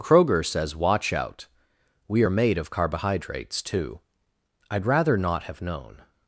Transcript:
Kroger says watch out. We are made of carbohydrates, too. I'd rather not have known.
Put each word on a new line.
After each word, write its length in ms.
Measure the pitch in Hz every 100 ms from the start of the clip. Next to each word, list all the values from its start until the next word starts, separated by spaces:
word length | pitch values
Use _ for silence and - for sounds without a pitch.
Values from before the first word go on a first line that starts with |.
Kroger 420 | - 165 165 87
says 320 | 78 85 80
watch 380 | 78 87 107 -
out. 320 | 82 58 - - _ _ _ _ _ -
We 160 | 110
are 100 | 104
made 260 | 95 120 85
of 140 | 78
carbohydrates, 880 | - 85 80 101 95 - 67 - -
too. 380 | - 98 69 - _ _ _ _ _ _ _
I'd 160 | 104 101
rather 300 | 143 160 107
not 280 | 90 85
have 160 | - 87
known. 420 | 87 78 58 50 _ _